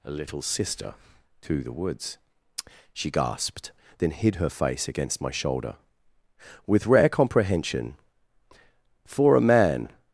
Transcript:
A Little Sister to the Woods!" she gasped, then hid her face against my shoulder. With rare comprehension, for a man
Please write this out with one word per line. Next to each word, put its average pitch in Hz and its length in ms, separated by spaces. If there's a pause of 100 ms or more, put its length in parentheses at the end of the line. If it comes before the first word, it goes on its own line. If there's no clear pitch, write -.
A - 40
Little 73 320
Sister - 540 (460)
to 73 200
the 60 100
Woods!" 78 460 (760)
she - 180
gasped, - 600 (280)
then 85 100
hid 95 280
her 82 120
face 65 400
against - 320
my 65 100
shoulder. 65 460 (920)
With 104 200
rare 127 240
comprehension, 90 880 (1040)
for 139 320
a 123 60
man 95 480 (240)